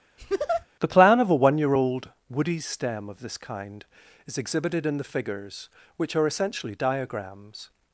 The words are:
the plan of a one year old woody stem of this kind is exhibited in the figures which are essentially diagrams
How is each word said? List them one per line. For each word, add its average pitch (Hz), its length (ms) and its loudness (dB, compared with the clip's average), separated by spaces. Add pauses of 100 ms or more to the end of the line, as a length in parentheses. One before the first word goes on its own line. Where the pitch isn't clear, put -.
(800)
the 156 80 -2
plan 196 300 8
of 233 100 2
a 170 60 6
one 135 240 6
year 139 160 2
old 127 380 0 (180)
woody 151 300 -2
stem 110 500 -6
of 101 120 -14
this 123 180 -10
kind 104 440 -10 (440)
is - 100 -8
exhibited 160 480 -2
in 147 120 0
the 139 80 -4
figures 101 640 -8 (260)
which 165 220 -4
are 156 100 4
essentially 147 480 -4
diagrams 107 960 -6 (240)